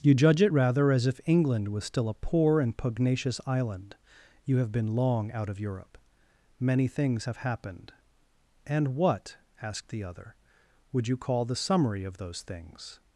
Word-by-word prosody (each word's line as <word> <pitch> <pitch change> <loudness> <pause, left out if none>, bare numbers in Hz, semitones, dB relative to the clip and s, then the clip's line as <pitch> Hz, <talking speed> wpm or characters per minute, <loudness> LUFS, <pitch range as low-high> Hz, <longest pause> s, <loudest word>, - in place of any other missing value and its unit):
"You 145 -2 +8
judge 155 +6 +6
it 210 - +7
rather 140 0 +4
as 130 -1 +3
if 130 0 0
England 140 -11 +3
was 105 -2 -5
still 120 +2 -2
a 110 - -4
poor 155 - +3
and 115 -4 -2
pugnacious 125 0 -1
island; 110 -7 -4 0.5
you 130 -2 +2
have 125 -4 0
been 110 -1 -2
long 120 -4 +1
out 110 -3 -6
of 100 0 -8
Europe. 100 -3 -9 0.6
Many 130 0 +2
things 125 -5 -1
have 115 -2 -6
happened." 110 -7 -8 0.7
"And 145 -3 0
what," 165 - 0 0.3
asked 110 -2 -8
the 110 -3 -7
other, 90 -2 -14 0.6
"would 125 -2 -1
you 130 - +1
call 125 -2 -1
the 125 - -3
summary 125 - +1
of 95 -1 -11
those 90 -3 -9
things?" 85 -4 -14
125 Hz, 175 wpm, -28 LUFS, 105-135 Hz, 0.7 s, You